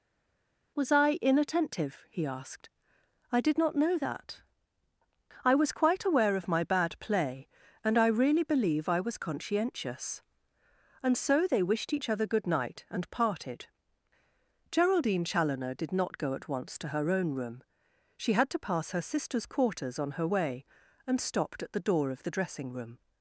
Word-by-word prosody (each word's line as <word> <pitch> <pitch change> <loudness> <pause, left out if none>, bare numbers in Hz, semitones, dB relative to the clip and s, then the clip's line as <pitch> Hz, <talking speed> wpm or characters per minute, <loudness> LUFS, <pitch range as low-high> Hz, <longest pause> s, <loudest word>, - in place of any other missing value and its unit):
"Was 280 -2 -1
I 295 +2 +6
inattentive?" 275 - +1
he 165 -4 -3
asked; 130 -1 -9 0.6
"I 240 -1 +3
did 305 +4 +2
not 320 -1 +2
know 330 +5 +3
that. 275 - -6 1.0
I 255 0 +6
was 295 +1 +3
quite 340 +5 +3
aware 220 - +4
of 185 - -7
my 165 -1 +2
bad 175 -3 +1
play, 145 - -2 0.3
and 220 +1 +2
I 225 - +7
really 260 +9 +4
believe 200 - +1
I 175 0 +2
was 235 +3 -4
conscientious." 205 - -4 0.8
And 255 -1 +3
so 290 +9 +3
they 200 - +2
wished 215 - 0
each 290 -2 -1
other 220 -1 0
good 220 -2 0
night 170 -3 -2
and 180 - -4
parted. 190 - -2 1.0
Geraldine 325 - +3
Challoner 140 -7 0
did 160 +4 -6
not 185 -1 -1
go 135 -4 -2
at - - -11
once 130 -3 -5
to 165 - -7
her 150 +2 -1
own 185 -5 +1
room. 125 -1 -7 0.5
She 230 - 0
had 260 +5 +3
to 340 - -2
pass 165 - -3
her 175 - -1
sister's 250 - -3
quarters 170 - -1
on 145 -2 -3
her 165 +3 -2
way, 160 -8 -1 0.4
and 255 0 +1
stopped - - -2
at - - -9
the 205 - -5
door 155 -9 +2
of 130 - -9
the 175 - -4
dressing 155 -9 -4
room. 120 -1 -10
195 Hz, 170 wpm, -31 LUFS, -, 1.0 s, I